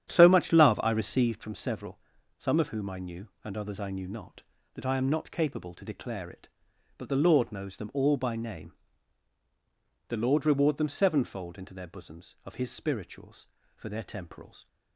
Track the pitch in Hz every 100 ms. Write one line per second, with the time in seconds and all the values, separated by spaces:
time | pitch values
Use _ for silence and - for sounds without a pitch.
0 | - - 175 180 - 165 143 107 113 110
1 | 107 - 120 113 - 104 - 110 101 -
2 | _ _ _ _ - 151 160 110 98 92
3 | 90 87 101 _ 110 104 101 98 98 95
4 | 92 107 90 - _ _ _ - 127 131
5 | 135 156 - - 151 117 92 90 101 104
6 | 123 107 90 - - _ _ _ _ -
7 | 123 139 170 151 117 101 98 - 107 143
8 | 139 139 123 113 113 87 85 _ _ _
9 | _ _ _ _ _ _ _ _ _ _
10 | _ 110 120 147 156 139 143 143 151 -
11 | 190 147 120 101 87 90 92 92 90 95
12 | - 80 - _ - - 127 - 156 120
13 | 90 - 101 - - _ _ _ 107 107
14 | - 101 85 - - - _ _ _